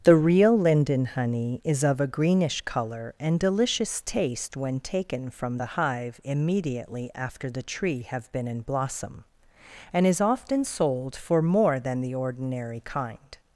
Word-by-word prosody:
The 170 0 +11
real 185 +8 +7
linden 150 -7 +4
honey 120 0 -3
is 150 -3 +1
of 140 -2 +3
a 140 - +3
greenish 160 +2 +2
color 115 -2 -5
and 160 +3 +1
delicious 220 +4 +2
taste 120 +1 -3
when 130 -1 -3
taken 135 -3 -4
from 125 0 -6
the 125 0 -4
hive 120 -6 -3
immediately 140 -5 -2
after 130 +1 -7
the 130 +1 -7
tree 155 -8 -3
have 125 0 -8
been 125 -2 -4
in 115 0 -6
blossom, 135 +2 -5 0.7
and 175 +1 +4
is 185 0 +4
often 255 +5 +2
sold 135 - -1
for 165 -1 +1
more 175 -3 +4
than 125 0 -3
the 130 0 -5
ordinary 130 -2 -5
kind. 130 -6 -8
135 Hz, 155 wpm, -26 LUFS, 125-170 Hz, 0.7 s, The